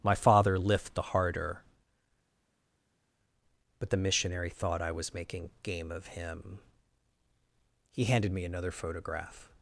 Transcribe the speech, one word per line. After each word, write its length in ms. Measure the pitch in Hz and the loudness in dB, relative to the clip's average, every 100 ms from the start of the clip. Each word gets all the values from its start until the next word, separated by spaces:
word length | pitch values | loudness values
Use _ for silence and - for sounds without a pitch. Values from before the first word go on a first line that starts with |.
My 120 | 101 | 4
father 420 | 98 123 104 104 92 | 4 8 8 8 4
lift 380 | 98 98 - | 4 2 2
the 180 | - - | -6 0
harder, 480 | 92 90 82 82 87 - _ _ _ _ _ _ _ _ _ _ _ _ _ _ _ _ _ _ _ _ _ | 0 0 -2 -6 -8 -16 _ _ _ _ _ _ _ _ _ _ _ _ _ _ _ _ _ _ _ _ _
but 100 | - | -2
the 80 | 95 | 0
missionary 520 | 95 - 92 90 87 | 2 2 0 -4 -6
thought 320 | - 92 85 | -2 -2 0
I 120 | 82 | -2
was 200 | 85 80 | -4 -6
making 360 | 90 85 92 85 _ | -8 -8 -10 -10 _
game 300 | 104 87 82 | -8 -6 -6
of 160 | 85 - | -10 -10
him. 520 | - 85 82 98 98 - _ _ _ _ _ _ _ _ _ _ _ _ | -10 -8 -10 -12 -18 -20 _ _ _ _ _ _ _ _ _ _ _ _
He 140 | - | -2
handed 260 | 110 120 101 | 2 4 2
me 140 | 95 | -2
another 260 | 87 87 90 | -4 -4 -4
photograph. 760 | - 85 82 80 80 80 - - - | -4 -6 -6 -6 -8 -8 -16 -20 -20